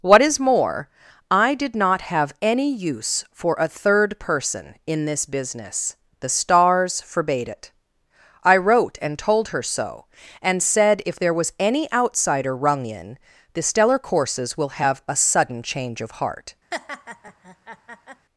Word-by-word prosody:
What 205 +4 +9
is 295 0 +3
more, 260 -2 +1 0.4
I - - +4
did 280 -4 -5
not 190 -3 +2
have 150 -4 -2
any 255 +7 +1
use 155 - -3
for 170 -2 -2
a 160 - +2
third 205 +5 +1
person - - -4
in 155 -1 -3
this 150 -1 -2
business. 130 -7 -5 0.2
The 130 - -7
stars 180 +4 +4
forbade 140 -9 -4
it. - - -15 0.7
I 185 +1 +8
wrote 215 +6 +2
and 150 0 -6
told 215 +1 +1
her - - -4
so, - - -5 0.4
and 185 -1 +1
said 210 +1 +4
if 175 - -6
there 175 -2 +1
was 165 0 -2
any 265 +11 0
outsider 145 - +1
rung 145 -1 0
in, 110 +3 -13 0.4
the 165 - -3
stellar 225 +9 +3
courses 125 - -3
will 150 -3 -2
have 135 -1 -2
a - - -4
sudden 120 -2 +3
change 120 -3 -7
of 110 0 -10
heart. - - -8
170 Hz, 145 wpm, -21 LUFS, 135-210 Hz, 0.7 s, What